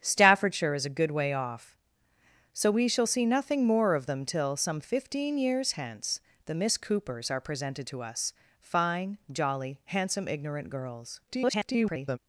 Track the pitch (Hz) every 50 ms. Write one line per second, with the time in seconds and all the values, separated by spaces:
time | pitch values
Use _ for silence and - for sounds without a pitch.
0 | - - - - 202 190 196 - - 196 - - 175 151 143 143 135 143 135 147
1 | 160 156 147 151 143 143 139 135 131 123 120 117 - - - _ _ _ _ _
2 | _ _ _ _ _ _ _ _ _ _ _ - - 214 208 226 247 240 - -
3 | 233 220 - 254 240 226 247 277 277 - 294 277 254 226 220 226 226 202 165 143
4 | 127 143 139 135 135 - - 165 143 139 143 143 - 175 160 151 - - 233 277
5 | - - - 285 285 294 294 285 262 254 254 262 269 - - - 135 117 110 101
6 | - - - - _ _ _ _ _ - 156 160 190 226 - - - - 208 208
7 | - - 123 117 117 - 135 131 - - 151 131 143 139 135 143 135 - 139 127
8 | 120 113 117 - - - - _ _ _ _ _ _ - - 175 170 170 170 175
9 | 185 196 202 - _ - 139 156 151 139 135 135 131 131 139 - _ - - 196
10 | 190 190 - 202 190 - 151 147 143 151 147 147 - - 139 135 131 127 120 117
11 | 117 - - - _ _ - 254 247 254 - 214 202 - 262 233 226 202 170 131
12 | 139 139 127 - _